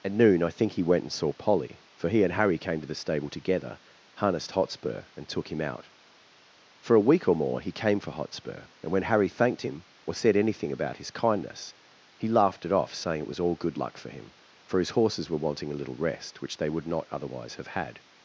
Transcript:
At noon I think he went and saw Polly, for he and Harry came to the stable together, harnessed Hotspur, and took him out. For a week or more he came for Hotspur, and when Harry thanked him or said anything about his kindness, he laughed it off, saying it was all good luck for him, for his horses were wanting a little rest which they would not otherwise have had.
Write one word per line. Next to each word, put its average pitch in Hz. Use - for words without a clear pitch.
At 98
noon 104
I 85
think 107
he 92
went 85
and 76
saw 78
Polly, 85
for -
he 104
and 85
Harry 95
came 80
to 71
the 76
stable 73
together, 80
harnessed 95
Hotspur, 57
and 73
took -
him 80
out. 71
For -
a 104
week 170
or 92
more 65
he 92
came 104
for 82
Hotspur, -
and -
when 92
Harry 101
thanked -
him -
or 87
said 110
anything 104
about 65
his -
kindness, -
he 113
laughed 107
it 85
off, 90
saying 82
it 76
was -
all 87
good 78
luck 64
for -
him, 55
for 92
his 85
horses 107
were 80
wanting 73
a 73
little 65
rest -
which -
they 78
would 80
not 82
otherwise 64
have -
had. 67